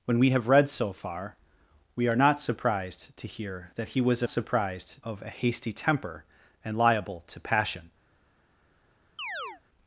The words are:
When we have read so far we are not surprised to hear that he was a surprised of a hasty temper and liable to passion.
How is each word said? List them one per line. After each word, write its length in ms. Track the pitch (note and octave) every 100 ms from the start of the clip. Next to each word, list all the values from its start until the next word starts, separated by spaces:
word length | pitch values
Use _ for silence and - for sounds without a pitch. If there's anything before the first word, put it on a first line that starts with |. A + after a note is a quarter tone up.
When 120 | - A#2+
we 140 | C3
have 160 | C3 A2
read 200 | C#3 C#3
so 260 | - G#2+
far 420 | F#2 F#2 F2 G2+ - _ _ _ _ _
we 120 | - A#2+
are 80 |
not 240 | A#2 C#3+ D3
surprised 760 | - A#2 B2 G2+ F#2 - - -
to 100 | A2
hear 440 | - G2+ F#2 F2
that 140 | - A2
he 120 | C3+
was 220 | B2 A#2+
a 40 | A#2+
surprised 760 | - G#2+ A#2 G2 F#2 - -
of 200 | A#2 G2+
a 60 | G#2+
hasty 420 | - A#2+ A#2 A#2
temper 520 | - - D3 F2+ D#2+ _ _ _ _
and 140 | A2 A2
liable 460 | A#2 A2 F#2+ F2 -
to 120 | -
passion. 500 | - A2 G#2 F2 E2 _ _ _ _ _ _ _ _ _ _ _ _ - A#5 E5+ A4+ F#4+ _ _